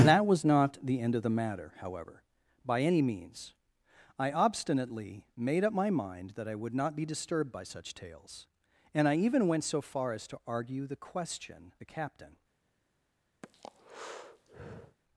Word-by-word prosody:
That 155 +7 +9
was 190 -6 +5
not 140 -2 +5
the 130 -1 0
end 120 0 0
of 120 - +1
the 120 - 0
matter, 110 -4 -2
however, - - -11 0.4
by 120 -1 +2
any 165 +1 +5
means. 95 - -5 0.6
I 135 +1 0
obstinately 125 - 0
made 140 +10 +1
up 215 +1 +3
my 195 +2 +2
mind 95 - -3
that 110 +1 -9
I 110 - -5
would 115 +3 -7
not 140 +4 0
be 155 +1 -3
disturbed 155 -2 -2
by - - -10
such - - -11
tales, - - -16 0.5
and 150 -1 +5
I 145 - +4
even 225 - +4
went 160 -2 +2
so 155 - 0
far 130 -3 -3
as 110 -3 -7
to - - -13
argue 125 +4 -5
the 140 - -7
question 175 +3 -8
the - - -17
captain. - - -10
135 Hz, 160 wpm, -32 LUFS, 115-160 Hz, 0.6 s, That